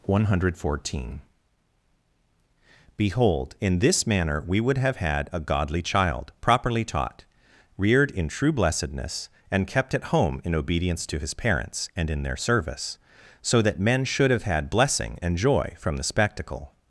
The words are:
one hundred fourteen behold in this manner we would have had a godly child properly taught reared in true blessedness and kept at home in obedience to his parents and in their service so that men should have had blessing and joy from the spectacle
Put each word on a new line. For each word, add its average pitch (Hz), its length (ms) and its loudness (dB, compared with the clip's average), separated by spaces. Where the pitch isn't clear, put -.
one 101 200 2
hundred 92 320 2
fourteen 71 640 -6
behold 95 640 2
in 92 180 2
this 147 280 2
manner 82 400 0
we 95 120 2
would 131 200 0
have 127 180 0
had 73 340 -2
a 90 80 -4
godly 76 440 -2
child 82 480 -2
properly 120 420 2
taught - 400 -4
reared 123 320 4
in 85 180 -2
true 143 240 0
blessedness 78 760 -2
and 95 160 2
kept - 260 0
at 143 120 -4
home 80 380 0
in 85 120 0
obedience 82 500 0
to 78 140 -6
his - 160 -6
parents - 600 -2
and 80 140 -2
in 73 140 -2
their 67 140 -4
service - 600 -2
so 117 180 4
that 104 180 0
men 123 240 2
should 135 280 2
have 123 120 2
had 76 280 -2
blessing 101 500 0
and 87 160 0
joy 110 400 0
from 73 200 -4
the 65 60 -4
spectacle - 680 -2